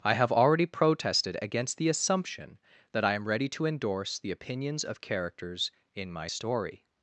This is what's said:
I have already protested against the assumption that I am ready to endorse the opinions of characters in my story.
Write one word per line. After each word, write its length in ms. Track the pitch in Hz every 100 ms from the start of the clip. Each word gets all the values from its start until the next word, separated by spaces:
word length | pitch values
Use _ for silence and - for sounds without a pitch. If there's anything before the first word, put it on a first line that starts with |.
I 120 | 104
have 160 | 117 120
already 340 | 110 131 160
protested 720 | 170 - 160 156 107 - 95 87
against 340 | 107 117 127 -
the 100 | 160
assumption 680 | 156 - 190 180 - - - _ - _
that 140 | 110
I 80 | 104
am 140 | 104 104
ready 200 | 110 135
to 180 | - 156
endorse 500 | 151 113 95 101 -
the 140 | 101
opinions 520 | 87 - 127 139 151
of 160 | - 110
characters 720 | - 101 87 - 87 87 - _ _
in 180 | - 95
my 160 | 85
story. 600 | 82 - 113 120 87 98 _ _